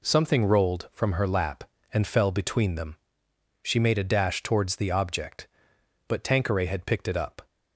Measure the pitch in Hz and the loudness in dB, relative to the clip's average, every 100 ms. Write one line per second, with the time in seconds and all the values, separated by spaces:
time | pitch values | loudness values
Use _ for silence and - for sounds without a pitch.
0 | - 151 160 135 101 104 92 90 - - | 2 2 4 2 4 4 4 -2 -8 -4
1 | 107 85 98 95 78 71 - _ _ 110 | -2 0 0 0 -2 -6 -18 _ _ -2
2 | 104 117 101 95 - - 101 80 80 78 | 2 2 2 0 -2 -2 -2 -2 -8 -12
3 | _ _ _ _ _ _ - 120 113 104 | _ _ _ _ _ _ -4 2 2 2
4 | 95 104 92 - - 110 98 - 98 92 | 0 0 0 -4 -2 0 0 -4 -2 0
5 | 92 - 73 - - _ _ _ _ _ | -2 -6 -10 -14 -20 _ _ _ _ _
6 | _ 110 - 135 127 101 87 92 - 117 | _ -6 0 -2 2 0 0 -4 -4 -4
7 | - 87 73 - - _ _ | -2 -4 -6 -10 -20 _ _